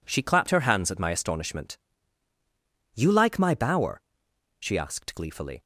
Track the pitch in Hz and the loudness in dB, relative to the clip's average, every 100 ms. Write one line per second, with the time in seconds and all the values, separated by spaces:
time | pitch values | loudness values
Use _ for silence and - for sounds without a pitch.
0 | - - - 180 - 180 127 104 87 95 | -2 -2 2 2 4 2 4 2 0 -2
1 | 85 85 - 80 80 78 67 - _ _ | -2 -2 -2 -4 -4 -8 -10 -16 _ _
2 | _ _ _ _ _ _ _ _ _ - | _ _ _ _ _ _ _ _ _ 0
3 | 151 208 226 - 185 156 120 180 98 - | 4 6 4 4 2 2 0 0 -2 -4
4 | _ _ _ _ _ _ - 90 73 - | _ _ _ _ _ _ -4 -2 -2 -8
5 | - - 82 - 71 65 | -10 -8 -10 -8 -10 -10